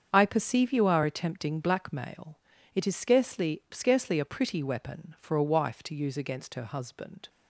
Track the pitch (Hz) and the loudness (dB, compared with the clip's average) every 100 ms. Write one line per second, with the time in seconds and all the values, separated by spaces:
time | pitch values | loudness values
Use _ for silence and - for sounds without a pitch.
0 | _ 196 202 226 - 247 247 262 196 165 | _ 4 6 2 2 2 2 4 4 4
1 | 151 - 170 - 151 160 170 185 - 143 | 2 0 -6 -4 -4 -2 0 -2 -2 -8
2 | - - 156 151 _ _ _ - 196 - | -8 -12 -18 -20 _ _ _ -2 -2 -4
3 | - 254 247 - 160 156 _ - 247 254 | 4 4 4 -2 -2 -2 _ -2 2 2
4 | - 160 143 - 262 170 135 120 139 160 | 2 -2 -2 -4 -2 -2 -2 -4 -6 -12
5 | - - - 156 147 160 139 - - 147 | -14 -20 -2 0 2 2 0 -8 -12 -6
6 | 143 135 135 131 - - 110 - 123 - | -4 -4 -6 -8 -8 -10 -6 -8 -8 -12
7 | - - - _ | -14 -14 -20 _